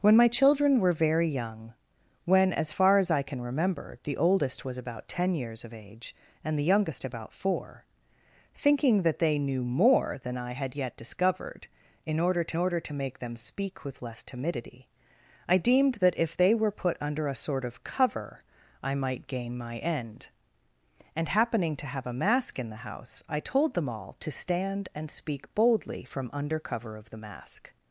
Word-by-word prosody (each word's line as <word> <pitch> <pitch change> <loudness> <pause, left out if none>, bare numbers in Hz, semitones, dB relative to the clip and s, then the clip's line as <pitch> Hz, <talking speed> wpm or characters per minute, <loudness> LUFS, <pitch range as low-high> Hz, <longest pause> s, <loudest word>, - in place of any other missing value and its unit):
When 210 +2 +8
my 240 0 +8
children 275 +2 +5
were 180 -4 +3
very 160 +1 +2
young, 115 -4 -6 0.5
when, 190 +1 +5
as 155 -1 -1
far 190 +4 +5
as 185 -3 +2
I 145 -3 +3
can 135 -1 -7
remember, 135 +4 -3
the 145 - -3
oldest 170 -8 +2
was 130 -1 -5
about 120 -2 -8
ten 180 +1 0
years 115 -6 -4
of 120 0 -11
age, 110 +1 -12 0.3
and 155 -1 -1
the 145 - 0
youngest 185 -4 +2
about 115 -4 -8
four, 195 0 -4 0.7
thinking 280 - +4
that 165 -2 +1
they 155 -3 +3
knew 135 -3 -1
more 175 - +3
than 125 0 -4
I 125 0 -5
had 135 0 -5
yet 130 -4 -4
discovered, 180 +10 0 0.4
in 155 0 -2
order 175 0 +2
to 165 - -4
order 175 0 +1
to 150 - -7
make 135 -2 -4
them 120 -1 -6
speak 195 - 0
with 140 -3 -9
less 115 -1 -5
timidity, 125 -2 -6 0.6
I 180 - +6
deemed 255 +7 +4
that 180 -4 +3
if 165 -1 0
they 180 +4 +6
were 220 -2 +2
put 180 -3 -2
under 150 +1 -2
a 140 - -2
sort 135 +1 +1
of 120 0 -8
cover 220 - -1 0.4
I 135 +1 -1
might 130 -2 -3
gain 125 -2 -5
my 120 -1 -7
end; 125 -9 -4 0.9
and 165 0 -2
happening 210 -8 +2
to 145 - -6
have 130 -1 -6
a 125 - -4
mask 225 - +1
in 120 -3 -4
the 110 +3 -11
house, 115 +1 -3
I 150 0 -2
told 285 - +1
them 160 -7 -1
all 110 -2 -8
to 155 - -1
stand 190 +5 0
and 155 0 -5
speak 145 -3 0
boldly 225 -1 +2
from 130 -3 -6
under 145 +2 -3
cover 115 -7 -7
of 110 0 -14
the 110 - -12
mask. 105 -2 -8
150 Hz, 190 wpm, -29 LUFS, 125-185 Hz, 0.9 s, When